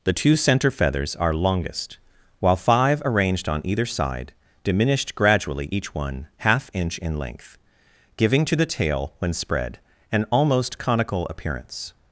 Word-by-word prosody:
The 95 - +2
two 145 - +4
center 140 -3 +4
feathers 70 - -1
are 85 -1 +1
longest, 90 +1 -2 0.4
while 90 -1 +4
five 125 +10 +3
arranged 95 -7 +1
on 75 -1 -2
either 105 +6 -1
side 65 - -4 0.3
diminished 115 +8 +1
gradually 90 -10 +2
each 100 0 -5
one 70 0 -6
half 115 +5 +2
inch 85 -3 -4
in 80 -4 -5
length, 65 -4 -11 0.6
giving 135 +8 +3
to 165 - +1
the 165 0 +2
tail 75 - -2
when 85 -1 -2
spread - - -4 0.3
an 110 0 +1
almost 125 -1 +2
conical 115 -7 -1
appearance. - - -8
95 Hz, 150 wpm, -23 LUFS, 80-125 Hz, 0.6 s, two